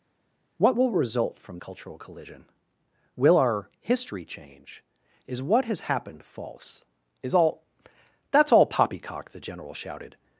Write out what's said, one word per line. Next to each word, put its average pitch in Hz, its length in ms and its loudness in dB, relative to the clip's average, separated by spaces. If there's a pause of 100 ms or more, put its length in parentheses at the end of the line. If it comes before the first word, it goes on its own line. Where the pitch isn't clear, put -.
(580)
What 220 180 4
will 247 160 2
result 120 480 -2
from 90 220 -14
cultural 90 360 -14
collision? 76 480 -16 (720)
Will 151 220 6
our 117 320 0 (100)
history 104 460 -4
change? 71 580 -18 (420)
Is 127 160 -6
what 202 220 2
has 220 240 -6
happened 85 360 -4
false? - 600 -14 (380)
Is 131 120 -2
all" 165 280 4 (680)
"That's 294 200 6
all 196 140 8
poppycock!" 87 640 -2
the 90 100 -16
general 82 320 -12
shouted. - 460 -12 (220)